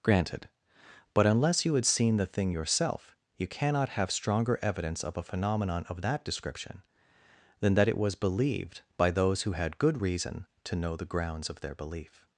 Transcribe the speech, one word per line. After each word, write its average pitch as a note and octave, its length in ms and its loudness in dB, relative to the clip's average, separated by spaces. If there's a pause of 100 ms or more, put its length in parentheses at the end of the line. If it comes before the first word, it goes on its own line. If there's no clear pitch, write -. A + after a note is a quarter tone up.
"Granted; F#2 460 4 (640)
but G#2 140 6
unless B2+ 380 4
you D#3+ 100 2
had A#2+ 100 2
seen A2+ 320 2
the G2 80 2
thing F#2+ 260 -2
yourself, - 680 -2 (200)
you F#2+ 100 -2
cannot C#3+ 440 -2
have F#2+ 200 -2
stronger A2+ 520 0
evidence E2 420 -4
of E2 140 -6
a F#2 40 -4
phenomenon F#2+ 680 -2
of F2 140 -8
that A#2+ 220 -4
description, - 580 -10 (800)
than G2+ 140 2
that G#2 140 6
it - 100 0
was G2+ 180 -2
believed G2 680 -2 (140)
by F2 140 4
those F#2+ 320 2
who G2+ 100 -2
had E2 260 -4
good C#3+ 240 2
reason F2+ 460 -4 (180)
to F2+ 120 -6
know E2 200 -2
the F2+ 80 -8
grounds E2 440 -4
of - 120 -12
their C#2+ 140 -8
belief. D#2 520 -10 (100)